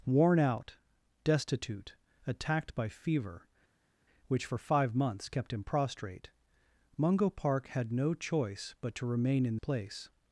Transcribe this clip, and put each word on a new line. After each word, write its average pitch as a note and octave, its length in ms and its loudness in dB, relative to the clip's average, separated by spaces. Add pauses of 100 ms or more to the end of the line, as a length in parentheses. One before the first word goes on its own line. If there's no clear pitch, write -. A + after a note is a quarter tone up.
Worn E3 340 6
out, C3 380 2 (460)
destitute, C3+ 680 0 (320)
attacked D#3 480 -2
by A2+ 160 -4
fever, G#2 580 -4 (800)
which B2+ 180 0
for B2 140 -4
five C#3 340 2
months A#2 360 -2
kept - 240 -6
him G#2+ 100 -4
prostrate, A#2 680 -4 (680)
Mungo F#3 320 4
Park C3+ 380 -2
had A#2 240 -4
no C3+ 200 0
choice C3 680 -4
but A#2 160 -6
to B2 100 -6
remain B2 400 2
in A2+ 100 -2
place. A2 540 -6 (220)